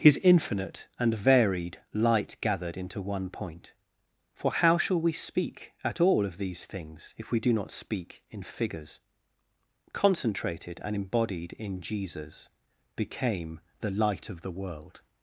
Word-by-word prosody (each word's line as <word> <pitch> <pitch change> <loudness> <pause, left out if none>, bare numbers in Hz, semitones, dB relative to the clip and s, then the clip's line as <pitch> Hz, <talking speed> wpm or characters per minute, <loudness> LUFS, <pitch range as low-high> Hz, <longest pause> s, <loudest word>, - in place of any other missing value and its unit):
His 150 -2 +10
infinite 155 - +4
and 120 -2 +3
varied 100 -7 +4 0.2
light 110 -1 +2
gathered 90 -6 -1
into 95 +2 -6
one 95 -1 -4
point 85 -2 -9 0.6
for - - -1
how 165 0 +6
shall 175 0 +2
we 170 0 +3
speak 155 - -3
at 170 - -2
all 175 - +6
of 95 -4 -6
these 95 -3 -4
things 80 -5 -10
if - - -11
we 115 - +2
do 125 - +3
not 110 -4 0
speak 95 -6 -6
in - - -9
figures? 75 -2 -5 0.9
concentrated 100 - +1
and 105 +1 -2
embodied 100 -4 -1
in 100 -4 -5
Jesus, 85 -5 -6 0.5
became 85 -10 -2 0.2
the 105 - -1
light 105 0 0
of 85 -5 -9
the 95 - -5
world. 85 -4 -9
100 Hz, 145 wpm, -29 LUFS, 90-115 Hz, 0.9 s, His